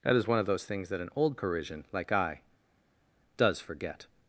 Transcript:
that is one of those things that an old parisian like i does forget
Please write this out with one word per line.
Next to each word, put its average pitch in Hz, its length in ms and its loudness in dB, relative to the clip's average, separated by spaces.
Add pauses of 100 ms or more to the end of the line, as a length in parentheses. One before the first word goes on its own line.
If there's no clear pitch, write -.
that 127 120 4
is 107 120 4
one 113 120 4
of 98 60 0
those 98 180 0
things 95 260 -6
that 92 120 -4
an 90 140 -8
old 147 220 2
parisian 80 560 -4
like 92 200 -4
i 87 300 0 (960)
does 104 220 4
forget 78 480 -10 (220)